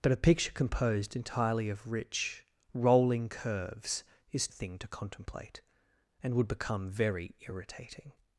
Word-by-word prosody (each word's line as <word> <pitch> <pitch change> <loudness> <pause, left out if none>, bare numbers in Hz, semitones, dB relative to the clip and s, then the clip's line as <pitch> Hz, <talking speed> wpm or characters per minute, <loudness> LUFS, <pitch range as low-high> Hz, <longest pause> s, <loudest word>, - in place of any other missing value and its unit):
But 140 - +5
a 130 - +4
picture 170 0 +6
composed 115 -6 0
entirely 115 -3 0
of 105 +3 -7
rich, 115 -1 -2 0.3
rolling 125 -1 +6
curves 110 -1 -4 0.3
is - - +1
a - - -19
thing 90 -2 -9
to - - -11
contemplate, 100 -1 -11 0.6
and 130 -2 -1
would 120 -3 +3
become 100 -4 -3
very 95 -3 -1
irritating. 95 -1 -12
115 Hz, 135 wpm, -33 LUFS, 100-125 Hz, 0.6 s, picture